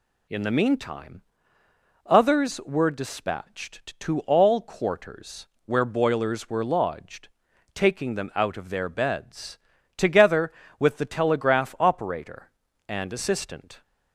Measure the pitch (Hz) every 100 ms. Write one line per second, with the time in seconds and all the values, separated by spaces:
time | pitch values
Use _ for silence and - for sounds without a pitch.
0 | _ _ _ 104 104 123 233 277 - 71
1 | - 87 _ _ _ _ _ _ _ _
2 | - 190 240 294 277 - - 143 160 135
3 | 131 - - 80 - - - - - -
4 | - 156 - 156 196 226 - - 107 87
5 | - - - - - _ - 123 123 113
6 | 117 117 110 113 - 113 113 170 98 78
7 | - - - _ _ _ _ - 196 185
8 | 131 104 98 - 107 98 90 95 92 87
9 | 131 92 - - - - _ _ _ -
10 | 185 180 208 160 160 - - _ 147 -
11 | 143 - 160 156 139 131 131 - 175 175
12 | 98 85 76 - - _ _ _ - 101
13 | 95 120 - 190 - 73 - - _ _
14 | _